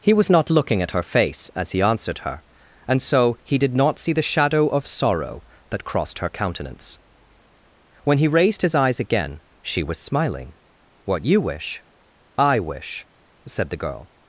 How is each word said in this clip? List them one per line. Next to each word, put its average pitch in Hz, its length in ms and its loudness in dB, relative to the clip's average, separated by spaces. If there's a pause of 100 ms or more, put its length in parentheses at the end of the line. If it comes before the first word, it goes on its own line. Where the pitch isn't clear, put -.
He 208 120 4
was 208 180 4
not 165 180 6
looking 143 320 2
at 90 160 -2
her 87 60 2
face - 520 0
as 90 180 -4
he 92 100 0
answered 104 380 0
her, - 220 -8 (460)
and 127 140 0
so 120 420 2
he 143 140 0
did 127 180 0
not 139 220 2
see 165 160 -2
the 147 160 0
shadow 151 380 2
of 139 180 -2
sorrow 78 580 -2 (240)
that - 160 -8
crossed - 360 -4
her 85 100 -4
countenance. - 680 -6 (1040)
When 143 140 4
he 156 100 2
raised 170 340 2
his 170 120 2
eyes 131 240 4
again, 80 440 -2 (200)
she - 220 -4
was 78 160 -4
smiling. 90 540 -4 (500)
"What 90 220 -2
you 180 160 4
wish, 76 400 -6 (560)
I 139 220 4
wish," 76 460 -8 (400)
said 82 240 -4
the 82 120 -6
girl. 69 280 -8 (180)